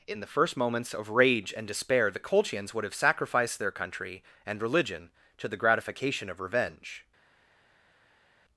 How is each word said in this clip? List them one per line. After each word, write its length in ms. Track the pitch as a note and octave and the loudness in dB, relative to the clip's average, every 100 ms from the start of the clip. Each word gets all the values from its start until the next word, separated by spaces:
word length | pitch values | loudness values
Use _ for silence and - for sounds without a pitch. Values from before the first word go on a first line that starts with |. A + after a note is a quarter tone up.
| - | -8
In 120 | G#2+ | -8
the 80 | G2+ | -2
first 300 | C#3+ E3 C#3 | 2 2 2
moments 360 | A#2+ A#2 A#2+ | 2 0 -2
of 160 | A2 G#2+ | -6 -2
rage 440 | A2+ C3 A#2 F#2+ | 0 2 2 -2
and 120 | - G#2+ | -8 -6
despair, 420 | G2+ - B2+ G#2 | -8 2 4 4
the 100 | F#2 | 0
Colchians 540 | - G3 G#3+ G#2 G2+ | 2 2 2 -4 -4
would 100 | A2+ | -4
have 120 | G2+ | -4
sacrificed 640 | - C#3 D#3 C3+ B2 A#2+ - | 2 2 2 2 2 2 0
their 120 | G2+ | -4
country 520 | - F2+ - F#2+ F#2 - - | -2 -6 -6 -10 -10 -16 -16
and 160 | - G#2 | -8 -4
religion 500 | A2+ D#3 A#2+ E2 E2+ _ _ _ | 2 2 0 -6 -12 _ _ _
to 100 | A#2 | -8
the 80 | G2+ | 2
gratification 760 | A2+ A2 - F#2+ C3+ - G2 | 6 6 2 -2 -2 -2 -6
of 100 | F2 | -6
revenge. 680 | F#2 A#2+ F#2+ D#2 - - _ _ _ _ _ _ _ _ _ _ _ _ _ _ _ | 0 0 0 -4 -14 -16 _ _ _ _ _ _ _ _ _ _ _ _ _ _ _